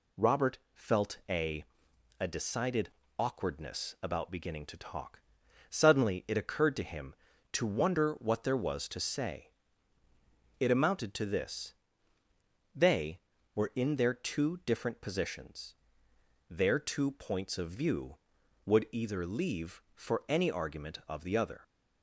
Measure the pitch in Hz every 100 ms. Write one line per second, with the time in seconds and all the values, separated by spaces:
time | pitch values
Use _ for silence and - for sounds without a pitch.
0 | _ - 110 139 131 - _ _ - 107
1 | 104 - - 87 80 76 - _ _ _
2 | _ _ 92 78 - 120 127 120 98 _
3 | _ - 120 - 92 76 73 - - -
4 | 87 87 80 90 87 78 73 - - 82
5 | 64 - _ _ _ - - - 156 139
6 | 113 90 - 104 - - 156 135 92 80
7 | 67 - _ _ _ - 113 104 151 143
8 | 151 - 110 113 131 135 82 71 - -
9 | - - 113 69 - _ _ _ _ _
10 | _ _ _ _ _ _ 123 127 156 196
11 | 104 - 107 98 65 - - _ _ _
12 | _ _ _ _ _ _ _ - 175 117
13 | 76 87 _ _ _ - - 131 131 143
14 | 120 123 - - 147 180 - 113 123 -
15 | - 95 82 - 65 - - _ _ _
16 | _ _ _ _ _ 85 95 143 - -
17 | 139 139 - 95 95 - 85 92 160 80
18 | 65 - _ _ _ _ - 110 110 120
19 | 113 98 87 113 185 92 82 - _ _
20 | - 117 - 156 180 87 78 76 80 -
21 | - 76 85 107 110 - - _ _ _